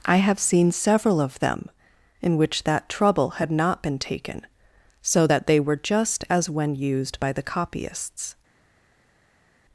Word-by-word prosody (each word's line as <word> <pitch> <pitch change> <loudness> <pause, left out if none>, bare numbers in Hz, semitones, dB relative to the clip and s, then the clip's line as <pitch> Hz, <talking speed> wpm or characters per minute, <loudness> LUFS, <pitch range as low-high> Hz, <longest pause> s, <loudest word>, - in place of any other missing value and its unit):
I 175 - +5
have 195 +1 +3
seen 175 -2 +4
several 210 -2 +2
of 135 -2 -4
them, - - -2 0.5
in 175 -2 +2
which 155 0 +1
that 155 -1 -1
trouble 205 -1 +2
had 165 -1 -4
not 160 +4 0
been 145 -5 -3
taken; - - -8 0.5
so 165 -2 +4
that 150 -3 +2
they 155 -1 +5
were 150 0 0
just 215 +8 0
as 175 -1 +1
when 150 -2 -2
used 135 -1 -3
by 135 0 -2
the 135 - -6
copyists. 175 +3 -6
160 Hz, 155 wpm, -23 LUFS, 150-180 Hz, 0.5 s, I